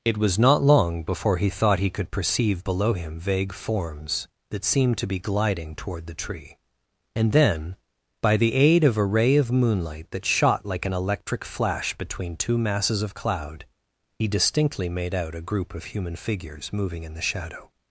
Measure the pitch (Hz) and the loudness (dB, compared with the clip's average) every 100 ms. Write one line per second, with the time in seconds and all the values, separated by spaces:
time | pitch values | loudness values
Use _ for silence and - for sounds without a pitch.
0 | 117 107 107 92 127 147 143 147 85 85 | 0 2 2 4 4 6 6 6 4 -2
1 | 80 92 110 90 98 - 110 92 95 - | -4 -2 0 2 0 2 2 4 0 -2
2 | 87 - - - 113 92 90 92 107 95 | -4 -2 -2 0 0 0 -2 0 0 0
3 | 82 80 92 95 98 - - 107 82 76 | -4 -6 -2 0 -2 -6 -4 -2 -4 -8
4 | 78 - - _ _ 104 - 139 127 117 | -6 -6 -8 _ _ -6 0 2 2 2
5 | 98 95 107 101 107 90 80 76 - 85 | -2 -4 -2 0 0 -2 -6 -10 -8 -8
6 | 82 82 - 87 - - _ _ _ _ | -8 -10 -8 -8 -12 -20 _ _ _ _
7 | _ 113 110 147 131 82 80 92 _ _ | _ 0 4 6 4 2 -4 -10 _ _
8 | _ _ 107 107 113 127 147 170 151 107 | _ _ 2 4 4 4 6 6 4 4
9 | 101 110 120 143 120 127 120 101 80 78 | 2 4 4 4 4 2 4 2 -2 -8
10 | 82 98 - - 143 - 101 92 95 92 | -8 -6 -2 2 2 2 -2 -4 -2 -2
11 | 92 101 - 120 - - 110 80 - - | 0 -2 -4 -6 -6 -2 -2 -2 -6 -8
12 | - - 90 85 - 120 110 101 - 107 | -8 -6 -6 -4 0 0 0 0 0 0
13 | 101 - - 90 73 78 - _ _ _ | -2 -4 -4 -4 -6 -12 -18 _ _ _
14 | _ _ 107 98 - - 151 - 90 87 | _ _ -2 2 2 2 0 0 -4 -2
15 | 90 92 82 82 82 104 87 - - 107 | -2 -2 -4 -6 -2 -2 -2 -8 -8 -6
16 | 90 82 - 104 80 73 - 104 98 85 | -6 -4 -4 -4 -6 -12 -6 -2 -2 -4
17 | 80 80 - 92 80 - - _ _ | -8 -6 -4 -4 -8 -12 -16 _ _